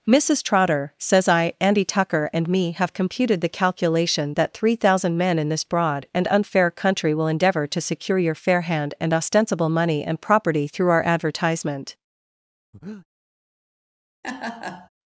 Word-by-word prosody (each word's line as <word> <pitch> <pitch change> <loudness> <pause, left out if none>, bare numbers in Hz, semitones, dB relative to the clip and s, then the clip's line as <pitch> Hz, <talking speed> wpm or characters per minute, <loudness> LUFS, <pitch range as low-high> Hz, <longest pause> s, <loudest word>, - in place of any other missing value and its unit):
"'Missus 275 +4 +3
Trotter,' 155 -8 +1
says 190 -1 +2
I, 170 -1 +3
'Andy 200 +1 +3
Tucker 180 -6 -1
and 165 0 -1
me 180 -1 0
have 175 0 -2
computed 205 +1 -1
the 170 - -1
calculation 165 -4 0
that 160 +1 0
three 225 +1 0
thousand 190 -5 +2
men 180 0 +1
in 150 -1 -2
this 155 -1 -1
broad 160 -6 -2
and 180 +1 -1
unfair 195 -3 +2
country 190 -3 0
will 160 +1 -1
endeavor 160 -1 +1
to 170 +4 -4
secure 165 +5 -3
your 170 -3 +1
fair 175 +3 +1
hand 155 -4 -4
and 165 0 -2
ostensible 175 +1 +1
money 165 -2 0
and 160 -1 -5
property 165 -9 +1
through 180 +4 -1
our 165 -1 +4
advertisement. 165 -3 -2
170 Hz, 145 wpm, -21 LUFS, 160-190 Hz, -, our